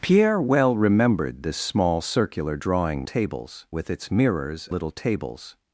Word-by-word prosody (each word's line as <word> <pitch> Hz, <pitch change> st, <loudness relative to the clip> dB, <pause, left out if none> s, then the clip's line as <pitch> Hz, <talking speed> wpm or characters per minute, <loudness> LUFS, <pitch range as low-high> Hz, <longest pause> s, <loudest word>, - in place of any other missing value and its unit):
Pierre 210 Hz, +1 st, +5 dB
well 130 Hz, -2 st, +4 dB
remembered 105 Hz, -, +2 dB
this -, -, -5 dB
small 85 Hz, -2 st, +1 dB
circular 75 Hz, -1 st, -2 dB
drawing 80 Hz, -3 st, -2 dB
tables 65 Hz, -, -6 dB
with 80 Hz, 0 st, -7 dB
its -, -, -7 dB
mirrors 85 Hz, -, 0 dB
little 85 Hz, -3 st, -5 dB
tables. -, -, -6 dB
90 Hz, 135 wpm, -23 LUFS, 80-120 Hz, -, Pierre